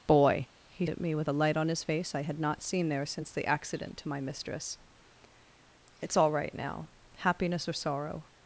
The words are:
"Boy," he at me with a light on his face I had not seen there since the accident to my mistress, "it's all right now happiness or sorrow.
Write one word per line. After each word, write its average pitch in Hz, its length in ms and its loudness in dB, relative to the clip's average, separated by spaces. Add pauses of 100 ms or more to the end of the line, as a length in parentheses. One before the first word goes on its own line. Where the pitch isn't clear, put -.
"Boy," 139 400 6 (200)
he - 220 -4
at - 120 -6
me 165 140 0
with 151 120 0
a 143 60 0
light 151 240 2
on 156 120 2
his 160 140 -2
face 160 300 -2
I 147 80 -2
had 151 180 -4
not 151 220 -2
seen 175 280 0
there 143 180 0
since - 240 -8
the - 160 -2
accident - 500 -4
to - 120 -8
my 139 120 -4
mistress, - 560 -8 (1300)
"it's - 140 0
all 160 140 6
right 147 220 -2
now - 360 -8 (260)
happiness 175 520 0
or 165 60 -2
sorrow. 151 520 -4 (220)